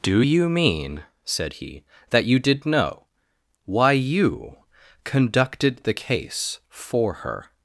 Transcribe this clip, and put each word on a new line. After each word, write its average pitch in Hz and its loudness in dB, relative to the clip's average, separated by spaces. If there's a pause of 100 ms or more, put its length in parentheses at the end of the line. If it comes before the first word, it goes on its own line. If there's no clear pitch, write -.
Do 98 4
you 160 4
mean," 82 -2 (220)
said - -6
he," 76 -14 (280)
that 120 4
you 123 4
did 139 0
know? 147 -2 (580)
Why, 123 2
you 135 -2 (460)
conducted 131 0
the 107 0
case - -6
for 113 -4
her.'' - -10 (140)